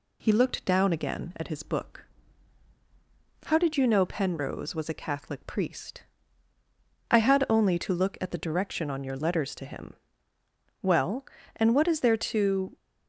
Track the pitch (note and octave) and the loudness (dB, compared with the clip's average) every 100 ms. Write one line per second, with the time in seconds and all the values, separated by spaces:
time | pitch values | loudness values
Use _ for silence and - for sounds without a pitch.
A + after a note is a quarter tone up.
0 | _ _ - G#3+ B3 - - F#3 F#3+ E3 | _ _ 0 2 2 0 0 2 2 0
1 | C3+ - E3 - - D#3 - D3+ - - | -2 -4 -8 -8 -6 -6 -4 -4 -4 -18
2 | - - _ _ - _ - _ _ _ | -20 -20 _ _ -20 _ -20 _ _ _
3 | _ _ _ _ - D#4+ E4+ C#4+ B3+ G#3 | _ _ _ _ 0 2 2 2 4 4
4 | F#3 - F#3+ E3 C#3+ - D3 D#3+ D3+ D#3 | 2 0 -2 0 -2 -4 -6 -6 -6 -6
5 | - C#3+ - C#3 - - F3 - - - | -6 -6 -6 -10 -6 -4 -4 -6 -16 -18
6 | _ _ _ _ _ _ _ _ _ _ | _ _ _ _ _ _ _ _ _ _
7 | _ A#3 A3 C#4 C4 A3 G#3 F3 - F3 | _ 2 4 2 4 2 4 0 -2 -2
8 | F#3+ - F3+ E3 E3 D#3+ F3 - D3 C3+ | -2 -2 -6 -6 -4 -4 -4 -4 -4 -4
9 | C3+ C3+ D#3+ F3 C3+ - C3 - - - | -6 -2 -2 0 -4 -8 -12 -12 -14 -18
10 | _ _ _ _ _ _ _ _ F#3+ E3 | _ _ _ _ _ _ _ _ 0 2
11 | C#3 B3 - - - - A3+ A#3+ D#4+ D#4+ | 2 -4 -10 -20 -20 2 4 4 2 2
12 | A#3+ A3 - G#3+ G3+ G3 F#3+ - _ _ | 2 2 0 0 2 0 -4 -10 _ _